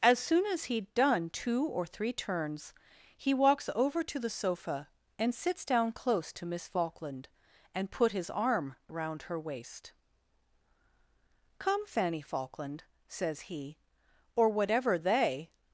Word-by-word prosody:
As 245 Hz, +1 st, +10 dB
soon 335 Hz, +10 st, +3 dB
as 360 Hz, -5 st, -1 dB
he'd 225 Hz, -4 st, -2 dB
done 240 Hz, -10 st, +5 dB
two 240 Hz, -, 0 dB
or 180 Hz, -, -2 dB
three 215 Hz, +7 st, -3 dB
turns 155 Hz, -9 st, -4 dB, 0.4 s
he 275 Hz, -1 st, +2 dB
walks 275 Hz, +1 st, +5 dB
over 280 Hz, +8 st, +3 dB
to 320 Hz, -3 st, -4 dB
the 230 Hz, -4 st, -2 dB
sofa 175 Hz, -8 st, -2 dB, 0.3 s
and 230 Hz, +2 st, +2 dB
sits 360 Hz, +9 st, -2 dB
down 230 Hz, -3 st, +3 dB
close 225 Hz, -, 0 dB
to -, -, -9 dB
Miss 175 Hz, 0 st, -5 dB
Falkland, 160 Hz, -6 st, -4 dB, 0.5 s
and 190 Hz, +1 st, -2 dB
put 235 Hz, -2 st, +4 dB
his 185 Hz, -4 st, -3 dB
arm 210 Hz, -, 0 dB
round 160 Hz, -1 st, -5 dB
her 170 Hz, -2 st, -5 dB
waist. 145 Hz, -7 st, -9 dB, 1.7 s
'Come, 400 Hz, +2 st, +1 dB
Fanny 170 Hz, -, 0 dB
Falkland,' 145 Hz, +2 st, -6 dB, 0.2 s
says 160 Hz, -5 st, -3 dB
he, 150 Hz, -4 st, -9 dB, 0.6 s
'or 230 Hz, -2 st, +7 dB
whatever 215 Hz, +1 st, +3 dB
they 170 Hz, -, +2 dB
200 Hz, 140 wpm, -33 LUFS, 160-250 Hz, 1.7 s, As